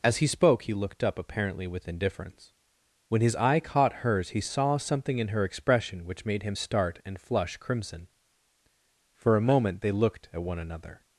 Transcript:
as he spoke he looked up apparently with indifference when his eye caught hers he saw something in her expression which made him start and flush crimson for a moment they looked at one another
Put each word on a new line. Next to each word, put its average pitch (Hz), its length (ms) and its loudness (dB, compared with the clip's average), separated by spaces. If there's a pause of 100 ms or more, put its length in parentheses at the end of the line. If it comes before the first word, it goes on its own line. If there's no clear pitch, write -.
as 120 140 4
he 151 100 2
spoke 143 360 4
he 110 100 -4
looked 101 300 -4
up 104 160 0
apparently 92 480 -4
with 90 200 -8
indifference - 640 -6 (560)
when 113 120 2
his 117 140 4
eye 135 240 4
caught 139 420 2
hers 101 280 0
he 107 120 -4
saw 143 360 0
something 139 420 -4
in 110 100 -2
her 104 140 0
expression 95 640 0
which 90 200 -10
made 104 180 -2
him 104 120 -4
start 95 500 -2
and 95 160 -10
flush 95 380 -4
crimson 101 500 -8 (1040)
for 113 220 4
a 104 60 4
moment 113 400 2
they 104 100 0
looked 104 400 0
at 85 120 -6
one 87 160 -4
another 82 440 -12 (160)